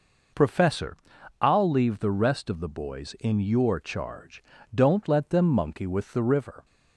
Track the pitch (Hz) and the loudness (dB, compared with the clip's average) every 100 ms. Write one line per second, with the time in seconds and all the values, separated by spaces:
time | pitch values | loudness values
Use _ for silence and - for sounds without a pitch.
0 | _ _ _ - 143 - 175 - 69 - | _ _ _ 0 2 4 2 0 -10 -12
1 | _ - - _ 135 185 190 135 120 104 | _ -20 -20 _ 2 2 2 2 0 0
2 | 107 101 117 143 - 87 82 73 71 67 | -2 0 0 0 -6 -8 -8 -8 -10 -10
3 | 71 - 113 107 98 117 123 82 - - | -12 -8 -2 -2 0 2 0 -2 -6 -8
4 | 64 58 - - _ - - 110 135 196 | -8 -12 -20 -20 _ -20 -8 2 4 4
5 | - 147 - 175 175 120 78 - 95 95 | 0 -2 2 2 4 2 0 -6 -4 -4
6 | - 123 117 143 - - _ _ _ | -4 -2 0 0 -2 -20 _ _ _